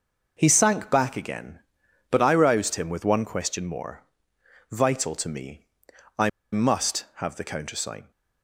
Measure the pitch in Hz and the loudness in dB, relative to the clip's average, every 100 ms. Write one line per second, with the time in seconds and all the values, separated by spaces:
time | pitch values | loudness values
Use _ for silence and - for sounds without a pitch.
0 | _ _ _ _ 170 - 214 196 - 135 | _ _ _ _ 4 6 4 2 0 0
1 | 127 - - 60 62 82 _ _ _ _ | 2 -6 -8 -10 -12 -18 _ _ _ _
2 | _ 123 123 165 147 113 101 - 82 85 | _ 4 4 6 6 4 0 -4 -4 -2
3 | 104 107 110 95 - - 90 69 - - | 2 0 0 -4 -4 -6 -8 -8 -10 -14
4 | _ _ _ _ _ - _ 113 131 131 | _ _ _ _ _ -20 _ 0 2 2
5 | - 78 85 71 67 78 _ _ _ _ | -4 -4 -6 -8 -10 -16 _ _ _ _
6 | _ - 107 _ _ 107 123 104 - - | _ -2 -2 _ _ 0 2 2 -2 -6
7 | - - 87 - - 82 76 - - 52 | -12 -8 -8 -8 -10 -8 -10 -10 -10 -12
8 | - _ _ _ | -18 _ _ _